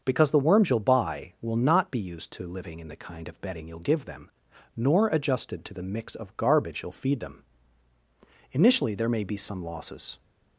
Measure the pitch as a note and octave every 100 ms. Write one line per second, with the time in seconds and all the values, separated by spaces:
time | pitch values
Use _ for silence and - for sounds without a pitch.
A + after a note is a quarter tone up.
0 | - B2+ D3+ D3 C3+ G#3 F#3 A#2+ G2 C3
1 | F2 D2 - _ A2+ A2+ C3 F3 - A#2+
2 | F#2 E2+ - - F2 F#2 F2+ E2 E2 D#2
3 | - E2+ E2+ - G2 E2+ E2 E2 F2 D#3
4 | B2 D2+ D2 _ _ - _ - B2 E3+
5 | A3 D#3 C#3+ B2+ - F2+ - F#2 F#2+ G#2+
6 | - - G#2+ - A2+ D3+ F#2 - F2+ -
7 | C3+ C3+ C#2+ - _ _ _ _ _ _
8 | _ _ - _ _ B2+ G#3 B3 A#2+ G2+
9 | A#2 A2+ G2+ G2+ - F#2+ E2+ D#2+ - D2
10 | - - _ _ _